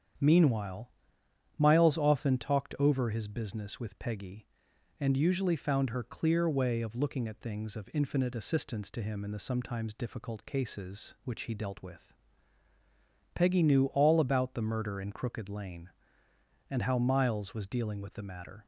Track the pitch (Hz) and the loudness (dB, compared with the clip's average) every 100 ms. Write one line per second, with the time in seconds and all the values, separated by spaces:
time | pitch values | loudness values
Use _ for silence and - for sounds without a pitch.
0 | _ - 139 175 156 110 101 95 120 _ | _ 2 6 8 8 4 -4 -8 -12 _
1 | _ _ _ _ _ - 147 160 165 160 | _ _ _ _ _ 2 6 8 6 4
2 | 147 143 139 131 - 139 - - 143 131 | 4 4 4 0 2 0 0 2 2 4
3 | 120 113 104 107 107 107 101 - 113 - | 0 -2 -4 -6 -4 -6 -8 -8 -10 -6
4 | 123 107 98 104 _ _ _ _ _ _ | -6 -4 -8 -12 _ _ _ _ _ _
5 | 139 135 165 180 190 165 - 139 135 123 | 0 2 2 2 0 0 0 0 0 -2
6 | 117 - 160 165 170 139 127 117 113 117 | -8 -2 0 2 2 2 0 0 -2 -2
7 | 139 131 113 110 113 104 110 107 101 151 | -2 -2 -4 -6 -6 -4 -4 -8 -4 -2
8 | 143 139 127 120 - 160 - 110 104 - | 0 0 -2 -4 -2 -2 -2 -6 -6 -6
9 | 104 104 101 104 - 123 - 117 113 - | -4 -4 -6 -6 -4 -4 -2 -6 -6 -6
10 | 120 110 - 113 - 135 123 - 92 98 | -8 -6 -8 -10 -6 -4 -4 -6 -8 -8
11 | - - - 120 - 107 104 98 92 87 | -10 -10 -8 -6 -6 -6 -6 -8 -12 -14
12 | _ _ _ _ _ _ _ _ _ _ | _ _ _ _ _ _ _ _ _ _
13 | _ _ _ - 180 180 160 135 131 139 | _ _ _ 0 2 4 6 6 4 4
14 | 147 165 131 135 127 - 110 110 104 98 | 4 4 2 0 0 -2 -2 -2 -4 -4
15 | 98 - 123 - 101 104 95 85 87 _ | -6 -4 -6 -4 -8 -8 -8 -10 -14 _
16 | _ _ _ _ _ _ _ 135 104 127 | _ _ _ _ _ _ _ -2 0 2
17 | 123 135 127 107 101 110 98 123 110 101 | 2 2 2 0 -4 -6 -4 -2 -2 -4
18 | 98 - 98 90 90 95 | -6 -8 -10 -10 -12 -14